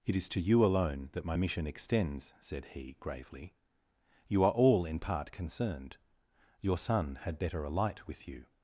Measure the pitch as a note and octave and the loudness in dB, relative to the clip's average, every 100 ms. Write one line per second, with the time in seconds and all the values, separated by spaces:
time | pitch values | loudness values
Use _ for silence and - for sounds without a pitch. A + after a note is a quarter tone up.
0 | - F#2+ - G2+ F2 A#2 G#2 F#2+ E2+ C#2 | 0 0 0 -2 4 6 6 4 0 -2
1 | C2+ - D#2+ F2 F2+ - D#2 - - A2+ | -6 -8 -2 0 0 -2 -4 -6 -2 0
2 | E2 C#2+ - _ - C#2+ C2+ C#2 C2 C2+ | 0 -4 -10 _ -10 -8 -10 -12 -12 -10
3 | - C2 B1+ C2+ E2+ _ _ _ _ _ | -10 -10 -12 -14 -16 _ _ _ _ _
4 | _ _ _ G2 F#2+ - C3 G#2 E2 D#2+ | _ _ _ 4 6 8 6 6 2 -4
5 | - E2 D2 - E2+ - A#2 D2 C2+ - | -2 -4 -4 -8 -8 -2 -4 -4 -10 -18
6 | _ _ _ _ _ _ G2 F2 - A2+ | _ _ _ _ _ _ 0 2 2 2
7 | D2 C#2 - D#2 E2+ E2 D2 D#2+ G#2+ - | 0 -4 -6 -4 -4 -2 -2 0 0 -2
8 | - D2 - C2 B1 _ | -12 -12 -12 -16 -18 _